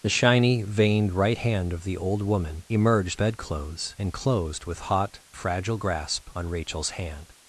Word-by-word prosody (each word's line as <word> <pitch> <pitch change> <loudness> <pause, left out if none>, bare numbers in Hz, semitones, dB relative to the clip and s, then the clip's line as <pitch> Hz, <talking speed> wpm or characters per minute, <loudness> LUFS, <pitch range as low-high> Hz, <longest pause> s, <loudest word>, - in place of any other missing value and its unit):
The 105 - +1
shiny, 120 +2 +6
veined 105 0 +3
right 100 +5 +2
hand 95 -7 -1
of 85 -1 -7
the 95 -1 -4
old 95 +4 -2
woman 90 -6 -1
emerged 105 -5 +3
bedclothes 80 -7 -3
and 95 -3 -4
closed 90 -13 -1
with 85 0 -8
hot, 100 0 -1
fragile 95 +6 -3
grasp 85 -7 -2
on 90 -1 -5
Rachel's 80 -2 -3
hand. 80 -4 -10
95 Hz, 160 wpm, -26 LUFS, 85-105 Hz, -, shiny